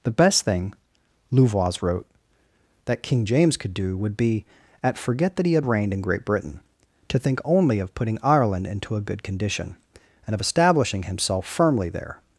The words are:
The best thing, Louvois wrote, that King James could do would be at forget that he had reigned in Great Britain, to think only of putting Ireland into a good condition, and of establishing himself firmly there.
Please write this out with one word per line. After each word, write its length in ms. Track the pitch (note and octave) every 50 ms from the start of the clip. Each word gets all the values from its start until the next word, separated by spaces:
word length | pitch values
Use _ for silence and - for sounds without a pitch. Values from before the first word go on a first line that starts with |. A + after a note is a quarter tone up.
| _
The 80 | B2+
best 340 | A2+ - E3 G3 - -
thing, 300 | - A2+ G2 F2+ F2+ G2 - _ _ _ _ _ _ _ _ _ _ _
Louvois 500 | B2 C3 C3 A#2+ G#2 G2 F2+ F2+ F2 -
wrote, 260 | - F2 F2+ F#2+ - _ _ _ _ _ _ _ _ _ _ _ _ _ _ _ _
that 180 | - A#2+ -
King 220 | - - C#3 B2 A2
James 320 | G2 A#2 C#3+ F3 E3 C3+
could 160 | - - G#2
do 240 | F2+ G#2 F#2+ F#2 F#2+
would 200 | F#2 G#2 G#2+ G#2
be 280 | - A#2+ A#2 A2+ G#2+ - _ _ _ _ _ _ _
at 140 | - C3 B2
forget 400 | - - - A#2+ B2 E3+ F#3+ -
that 80 | - F3+
he 100 | F3 E3
had 120 | D#3 C#3+
reigned 280 | B2 A#2 G#2+ G#2 G2+ G2
in 80 | G2
Great 220 | F2+ F#2 F2+ - -
Britain, 360 | - G#2 G2 - D2+ C#2+ - _ _ _ _ _ _ _ _ _ _
to 80 | -
think 220 | B2+ - C#3+ C3 - -
only 360 | - E3+ F#3+ F#3 C#3 A2+ G2+
of 160 | F#2 F#2+ _
putting 240 | - A#2+ A2 A2 G#2+
Ireland 460 | - C3+ D3+ D3 B2 G#2 G2 F2+ F#2+
into 280 | - G2+ G2+ - - A2
a 60 | G#2
good 220 | G#2 G#2 G2 G2+ -
condition, 520 | - F#2+ F#2 G#2 G2+ - - F2 - F2+ _ _ _ _ - _ _ _ _ _
and 80 | - G#2+
of 80 | G2+
establishing 640 | - - - E3 E3+ F3+ F3 D3 C3 - - G2 F2
himself 420 | F#2+ F#2 E2 - - G2 F#2+ -
firmly 440 | - - - E3+ D#3+ C#3+ A2 F2+ E2+
there. 300 | F2+ F#2+ - - - - _ _ _